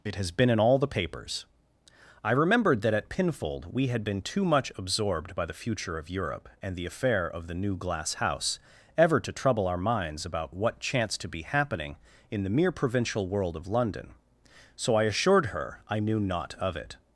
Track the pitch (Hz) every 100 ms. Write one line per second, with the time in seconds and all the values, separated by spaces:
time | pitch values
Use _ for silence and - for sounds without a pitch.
0 | 107 101 90 87 123 110 110 135 139 113
1 | 82 64 53 - - _ _ _ - _
2 | - - 107 127 165 240 196 123 110 107
3 | - - 180 - 78 69 87 107 135 120
4 | 107 98 - 202 185 147 - - 92 -
5 | 104 82 85 90 85 - 117 104 - 80
6 | 78 92 82 58 - _ 101 90 87 -
7 | 127 104 85 85 85 87 101 90 90 82
8 | 78 - 110 71 - - - - - -
9 | 170 147 - - 135 113 92 90 101 117
10 | 82 76 80 82 78 90 113 - - 135
11 | 110 - 92 82 - 143 143 92 73 73
12 | - - _ 107 95 117 180 - 131 123
13 | 117 113 92 101 90 80 90 113 117 -
14 | - - _ _ _ - - - - 110
15 | 110 101 185 196 120 76 64 - - 107
16 | 107 110 98 87 69 - 95 82 55 -
17 | _